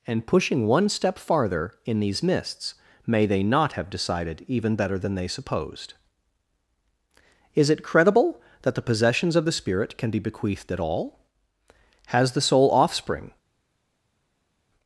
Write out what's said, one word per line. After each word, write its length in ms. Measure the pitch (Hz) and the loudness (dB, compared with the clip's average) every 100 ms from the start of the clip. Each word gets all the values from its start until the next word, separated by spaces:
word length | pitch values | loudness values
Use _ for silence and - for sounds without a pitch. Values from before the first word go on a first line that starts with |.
| - | -4
And 200 | 113 - | -6 2
pushing 400 | 240 - 156 107 | 0 2 0 2
one 220 | 139 208 | 2 2
step 300 | - 190 - | 0 -4 -4
farther 540 | - 165 107 85 110 _ | -2 0 0 -2 -6 _
in 140 | - 107 | -4 -2
these 240 | 101 98 | -2 -2
mists 520 | 175 156 - - - - _ _ | -2 -2 -4 -10 -12 -14 _ _
may 200 | - 110 | -2 2
they 180 | 107 98 | 2 2
not 300 | 98 143 151 | 2 2 0
have 160 | - 85 | -4 -8
decided 560 | 98 - 87 85 76 - | -8 -4 -4 -4 -8 -6
even 280 | 123 110 | -2 -2
better 220 | 110 98 95 | 0 -2 -2
than 180 | 101 | -4
they 120 | 95 90 | -4 -6
supposed? 680 | - - 110 69 - - - _ _ _ _ _ _ _ _ _ _ _ _ _ _ _ | -8 -6 -6 -6 -12 -18 -20 _ _ _ _ _ _ _ _ _ _ _ _ _ _ _
Is 160 | - 147 | 2 2
it 140 | 151 | 2
credible 580 | - 165 175 214 339 - _ _ | 2 4 6 6 2 -2 _ _
that 140 | 135 | -4
the 60 | - | -2
possessions 540 | - 110 117 120 175 | -2 2 2 2 2
of 100 | 165 | 2
the 80 | 160 | 0
spirit 460 | - - 92 - - | -4 -2 -2 -2 -4
can 140 | 117 | -4
be 80 | 107 | -2
bequeathed 520 | 107 - 107 95 - | -4 -4 -4 -4 -6
at 80 | 95 | -4
all? 400 | 80 98 254 _ _ _ _ _ _ _ _ _ - | -2 -2 -4 _ _ _ _ _ _ _ _ _ -2
Has 240 | 123 131 | 2 2
the 100 | 147 | 0
soul 300 | - 131 135 | 2 4 6
offspring? 600 | 127 160 - - 76 - _ _ _ _ _ _ _ _ _ _ _ _ _ _ _ | 4 2 0 -6 -6 -8 _ _ _ _ _ _ _ _ _ _ _ _ _ _ _